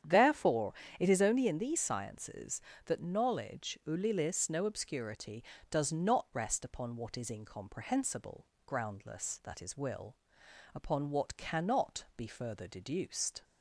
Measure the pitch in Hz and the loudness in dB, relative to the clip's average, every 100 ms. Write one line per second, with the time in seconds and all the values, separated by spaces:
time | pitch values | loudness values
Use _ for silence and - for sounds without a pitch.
0 | 151 185 269 - 175 113 104 - - - | 8 8 8 8 4 4 0 -6 -18 0
1 | 175 190 202 254 247 156 247 330 - 101 | 6 8 8 6 4 2 0 0 0 -2
2 | 104 - - - - - - - - 170 | -4 -10 -12 -10 -8 -8 -10 -20 -2 -2
3 | 170 196 254 180 104 - - - - 160 | 0 2 2 0 -4 -8 -10 -8 -4 0
4 | 214 196 151 - - 160 208 - - 139 | 2 2 2 0 -2 0 -2 -4 -4 -4
5 | 113 110 - 110 - - - 160 143 160 | -4 -8 -10 -12 -14 -20 -2 0 2 2
6 | 185 240 - 123 110 - - - 120 117 | 4 2 2 -4 -2 -4 -6 -6 -6 -6
7 | 117 123 120 107 107 110 101 - - 262 | -6 -6 -6 -8 -8 -10 -10 -12 0 0
8 | 254 - - - - _ - 131 107 101 | 0 -6 -8 -14 -18 _ -4 -2 -2 -6
9 | 113 107 - - - - 90 - 139 104 | -12 -8 -6 -8 -10 -10 -10 -6 -4 -4
10 | 101 - _ _ - - - - - 151 | -10 -16 _ _ -20 -20 -16 -12 0 0
11 | 143 143 - - - 160 180 254 - - | 2 0 -2 -6 -4 -2 2 2 0 -6
12 | - - 113 - 120 107 92 92 90 175 | -12 -10 -10 -6 -8 -6 -10 -10 -4 -4
13 | 151 - - - _ _ | -4 -4 -4 -6 _ _